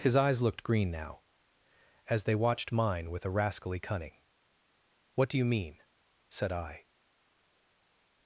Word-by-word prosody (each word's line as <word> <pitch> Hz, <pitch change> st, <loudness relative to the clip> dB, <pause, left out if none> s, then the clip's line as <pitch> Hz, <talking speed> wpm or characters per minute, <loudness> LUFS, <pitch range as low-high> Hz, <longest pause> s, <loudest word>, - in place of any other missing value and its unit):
His 135 Hz, -2 st, +5 dB
eyes 135 Hz, -2 st, +5 dB
looked 115 Hz, -3 st, +1 dB
green 105 Hz, -5 st, +2 dB
now, 80 Hz, -2 st, -9 dB, 0.9 s
as 115 Hz, -3 st, +2 dB
they 110 Hz, -, +2 dB
watched 120 Hz, +2 st, +2 dB
mine 100 Hz, -8 st, 0 dB
with 90 Hz, +1 st, -7 dB
a 95 Hz, -, -2 dB
rascally 100 Hz, -2 st, 0 dB
cunning. 90 Hz, -5 st, -7 dB, 0.9 s
'What 130 Hz, +1 st, +4 dB
do 140 Hz, -, 0 dB
you 125 Hz, -, +4 dB
mean?' 105 Hz, -11 st, -1 dB, 0.5 s
said 100 Hz, -3 st, -1 dB
I. 85 Hz, -4 st, -7 dB
105 Hz, 140 wpm, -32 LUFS, 90-120 Hz, 0.9 s, His